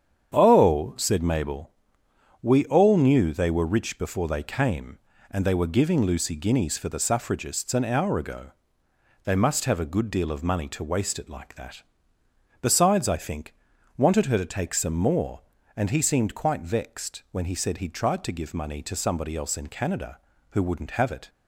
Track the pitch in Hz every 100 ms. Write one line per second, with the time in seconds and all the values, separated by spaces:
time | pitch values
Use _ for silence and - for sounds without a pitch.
0 | _ _ _ 120 208 233 101 73 80 -
1 | - 98 85 80 71 71 76 _ _ _
2 | _ _ _ _ 117 135 - 151 208 196
3 | 131 139 82 73 85 82 82 110 - -
4 | 85 - 82 76 - - 139 76 64 -
5 | _ _ _ 98 95 92 85 107 156 170
6 | 95 87 - 78 92 127 80 - 87 -
7 | - 117 - 95 73 - - 123 117 127
8 | 190 107 67 62 67 _ _ _ _ _
9 | _ _ - 95 123 - - 90 78 95
10 | 113 95 80 73 87 90 73 - 78 90
11 | 98 - - - - - 64 - _ _
12 | _ _ _ _ _ _ 120 - 180 208
13 | 123 80 - 76 - _ _ _ _ -
14 | 143 196 165 110 90 - 85 - 85 82
15 | 107 170 69 62 _ _ _ - 101 147
16 | - 139 107 - 156 151 85 110 - -
17 | - - _ 92 87 90 - 87 90 -
18 | 117 180 - 85 78 87 76 76 - 90
19 | 113 87 78 80 73 - 73 - 135 185
20 | 60 - _ _ _ 104 90 85 73 -
21 | 131 64 - _